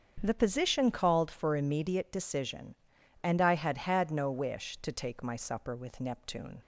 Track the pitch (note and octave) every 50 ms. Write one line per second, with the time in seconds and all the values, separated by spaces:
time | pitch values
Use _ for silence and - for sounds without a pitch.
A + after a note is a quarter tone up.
0 | _ _ _ - - G3 A3 - A#3+ G3+ - C#4+ F4 - - D4+ C4 A#3+ - -
1 | - F3 E3 E3 E3 D3+ - - - D#3 D3+ D3 C#3+ C#3+ D3 D3+ D#3 E3+ F3+ F#3
2 | F3+ _ - F#3+ - - - C#3+ C3 - - - - - - _ _ _ _ _
3 | _ _ _ - - F3 F3 F3 F3+ F3 F3 D#3 D3+ D#3 C#3 C3 - F3+ F#3 F#3
4 | F3+ D#3 D#3 D3+ C#3 C#3 C3 B2+ C#3+ B2 A2 A2+ - - - - - - - -
5 | - B2 A#2+ - - B2 A#2 A#2 - - A#2+ A2 - B2+ A#2+ A#2+ B2+ A#2+ - -
6 | C3 B2+ A#2+ - _ - - G#2 - - - - -